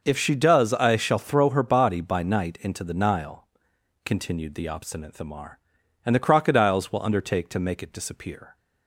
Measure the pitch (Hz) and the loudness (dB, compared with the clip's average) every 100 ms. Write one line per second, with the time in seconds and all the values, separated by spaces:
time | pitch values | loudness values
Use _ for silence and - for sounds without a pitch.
0 | - 131 - 139 156 160 110 120 123 110 | 0 0 0 2 4 6 4 2 2 2
1 | - 110 - 143 143 135 120 127 123 87 | 0 -2 0 2 4 2 2 2 2 0
2 | 85 90 87 104 85 - 101 92 87 87 | -4 -2 0 0 -2 -6 -8 -6 -6 0
3 | 104 92 73 82 _ _ _ _ _ _ | 0 0 -4 -14 _ _ _ _ _ _
4 | - 98 - 85 78 73 82 80 - 82 | -4 -4 -2 -6 -6 -8 -8 -8 -10 -12
5 | 76 - 78 73 73 - _ _ _ _ | -14 -14 -12 -12 -16 -18 _ _ _ _
6 | 120 120 - 156 156 127 104 95 90 104 | 0 0 4 4 4 4 4 2 -2 -6
7 | 110 104 - 92 85 98 90 87 73 - | -2 -2 -2 -4 -4 -6 -4 -6 -10 -12
8 | - - - - - _ _ _ | -12 -12 -14 -14 -20 _ _ _